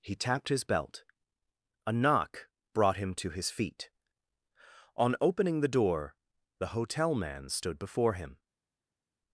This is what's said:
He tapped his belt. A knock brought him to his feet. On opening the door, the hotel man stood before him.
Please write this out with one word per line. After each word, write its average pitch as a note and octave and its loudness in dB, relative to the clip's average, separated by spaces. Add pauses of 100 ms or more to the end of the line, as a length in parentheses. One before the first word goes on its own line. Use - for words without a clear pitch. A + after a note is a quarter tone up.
He G2+ -6
tapped B2+ -2
his C3+ 0
belt. E2 -2 (800)
A A2 -2
knock A#2+ 0 (240)
brought G2 4
him F#2+ -4
to - -6
his F2 -4
feet. - -6 (1040)
On B2 2
opening F3 2
the C3+ 0
door, E2+ 2 (440)
the F#2 -4
hotel D3+ -2
man C#2 -6
stood D#2+ -4
before A2 0
him. E2 -10 (920)